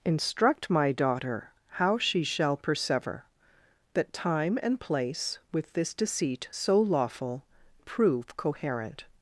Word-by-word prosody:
Instruct 220 - +2
my 150 -6 +4
daughter 130 -4 -1 0.2
how 190 +4 +3
she 190 -7 +2
shall 145 -1 +1
persever, 145 -3 -1 0.7
That - - -1
time 170 +5 0
and 245 +2 +1
place 140 - -2
with 160 -1 -3
this 165 -1 -1
deceit 140 -11 -2
so 200 -1 +3
lawful 130 - -1 0.3
Prove 125 - 0
coherent. 135 -7 -4
150 Hz, 115 wpm, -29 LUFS, 130-180 Hz, 0.7 s, my